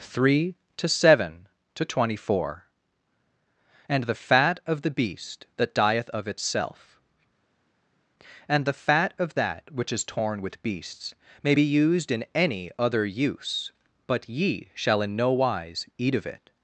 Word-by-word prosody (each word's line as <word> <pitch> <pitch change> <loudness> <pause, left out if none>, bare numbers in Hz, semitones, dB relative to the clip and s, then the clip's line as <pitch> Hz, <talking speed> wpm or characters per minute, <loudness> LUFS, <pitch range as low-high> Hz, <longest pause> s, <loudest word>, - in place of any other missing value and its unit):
Three 145 +10 +2 0.2
to 170 - -1
seven 100 - +5 0.3
to - - -2
twenty 110 -3 -1
four - - -3 1.2
And 135 -4 +1
the 115 -1 -1
fat 140 +11 +4
of 160 -2 -3
the 165 - 0
beast 125 - -5
that - - -1
dieth 110 +3 +3
of 110 -2 -6
itself, - - -4 1.5
and 145 -1 +2
the 140 - +1
fat 150 +6 +2
of 175 -3 -3
that - - -2
which 120 -2 -4
is 110 - -1
torn 110 -2 -4
with 95 - -9
beasts, 100 -9 -7 0.3
may 145 0 +4
be 145 +1 +6
used 150 +2 +3
in 115 -2 -1
any 100 - 0
other 120 -3 +1
use: 120 +7 -3 0.3
but - - -2
ye - - -2
shall 105 -1 +1
in 105 0 -4
no 125 +2 +2
wise 100 -11 -1
eat 130 +2 0
of - - -3
it. - - -12
125 Hz, 150 wpm, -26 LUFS, 110-150 Hz, 1.5 s, be